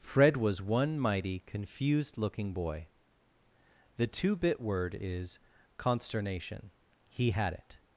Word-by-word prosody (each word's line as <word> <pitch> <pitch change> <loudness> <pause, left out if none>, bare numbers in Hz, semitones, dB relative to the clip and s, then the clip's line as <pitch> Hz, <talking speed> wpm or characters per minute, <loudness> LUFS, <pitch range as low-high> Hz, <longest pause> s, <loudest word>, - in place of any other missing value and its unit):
Fred 140 +2 +7
was 105 -6 +1
one 130 +10 +1
mighty 95 -6 0
confused 140 +9 -1
looking 105 -2 -3
boy. 85 -3 -5 1.1
The 120 - +2
two 190 - +1
bit 175 -5 +2
word 95 -6 -2
is 90 -2 -6 0.4
consternation. 110 -7 -2 0.4
He 120 -1 +1
had 100 -5 0
it. - - -16
105 Hz, 120 wpm, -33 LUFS, 95-125 Hz, 1.1 s, Fred